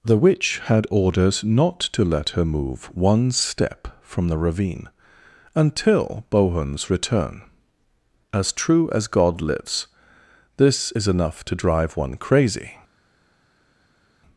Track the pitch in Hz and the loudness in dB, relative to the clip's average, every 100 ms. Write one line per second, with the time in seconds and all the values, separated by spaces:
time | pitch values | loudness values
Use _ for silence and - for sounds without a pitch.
0 | 110 110 175 - - - - 110 104 104 | 2 4 4 2 -4 -6 2 2 2 2
1 | 92 90 92 - 107 113 170 - - - | 2 4 2 0 0 2 2 -2 -6 0
2 | 90 78 - 87 82 76 67 62 - 90 | 0 0 -2 -2 0 0 -4 -8 -12 0
3 | 95 110 127 123 - - - - - - | 2 4 2 -2 -4 -2 -4 -4 -16 -16
4 | _ - 87 80 85 85 98 - - _ | _ -4 -2 0 0 0 -4 -6 -14 _
5 | _ _ _ _ _ - 151 - - 202 | _ _ _ _ _ 0 0 2 2 2
6 | - - - 107 95 85 69 71 - 90 | 0 -8 0 2 4 2 -2 -6 -2 -2
7 | - 110 67 - - _ _ _ _ _ | 0 -2 -2 -8 -20 _ _ _ _ _
8 | _ _ _ 101 92 - - 165 165 107 | _ _ _ -4 -2 -4 0 2 2 -2
9 | 107 104 87 87 80 - - - - _ | 0 2 2 0 -4 -4 -6 -8 -8 _
10 | _ _ _ _ _ - 139 - - 117 | _ _ _ _ _ 2 2 2 -4 -2
11 | 101 90 80 - - 87 92 80 82 - | 0 0 -2 -6 -8 -2 0 0 -2 -4
12 | 67 - - 135 123 - - - _ _ | -6 -8 2 2 2 -4 -12 -20 _ _
13 | _ _ _ _ _ _ _ _ _ _ | _ _ _ _ _ _ _ _ _ _
14 | _ _ _ | _ _ _